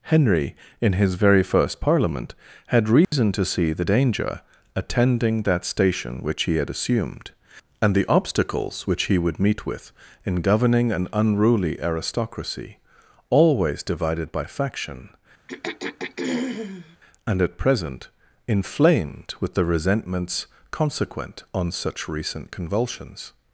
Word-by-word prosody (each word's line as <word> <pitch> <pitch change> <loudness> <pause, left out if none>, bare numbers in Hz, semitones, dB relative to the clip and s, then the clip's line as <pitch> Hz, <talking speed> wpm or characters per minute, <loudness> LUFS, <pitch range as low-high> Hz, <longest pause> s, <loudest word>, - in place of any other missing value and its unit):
Henry, 105 - +3 0.3
in 110 -5 +3
his 95 -1 +2
very 100 0 +6
first 95 - +1
parliament, - - 0 0.3
had 115 -3 +3
reason 130 - +5
to 95 0 0
see 85 -2 +1
the 90 +2 -3
danger 110 +6 +1 0.3
attending 120 -3 +1
that 90 -3 +1
station 65 -10 0
which - - -1
he - - 0
had - - -1
assumed, - - -2 0.5
and 105 -2 +4
the 100 - +3
obstacles - - 0
which - - +1
he 95 - +2
would 85 -1 -1
meet 105 +2 +1
with - - -7 0.3
in 90 -2 -1
governing 120 +4 +3
an 90 -3 -2
unruly 105 -4 +2
aristocracy, 80 -1 -4 0.5
always 150 0 +4
divided 80 -1 -3
by - - -3
faction, 75 - -6 2.2
and 95 -4 +1
at 90 - 0
present 85 - -1 0.4
inflamed 110 - +2
with - - -4
the 90 - +2
resentments 90 +1 -1 0.2
consequent 155 -3 -4
on 90 -2 -1
such - - -5
recent 75 0 -6
convulsions. 105 +8 -5
100 Hz, 120 wpm, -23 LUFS, 85-120 Hz, 2.2 s, very